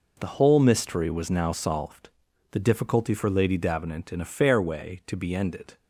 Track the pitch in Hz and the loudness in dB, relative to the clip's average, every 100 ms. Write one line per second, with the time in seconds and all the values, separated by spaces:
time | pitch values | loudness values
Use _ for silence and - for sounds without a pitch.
0 | _ _ 95 - 139 151 131 107 - 87 | _ _ -10 2 6 8 6 4 0 -2
1 | 82 82 82 90 82 82 - 78 71 - | -2 -2 -2 0 0 -2 -4 -4 -6 -14
2 | - _ _ _ _ 104 104 107 127 120 | -20 _ _ _ _ -2 0 0 2 0
3 | 113 104 107 95 95 92 87 80 82 80 | 0 -2 0 2 2 0 0 -2 -4 -8
4 | - 87 87 - 143 120 85 76 85 92 | -8 -8 -8 0 2 4 0 -6 -10 -14
5 | - 95 90 90 95 80 - - | -10 -6 -4 -2 -4 -6 -16 -20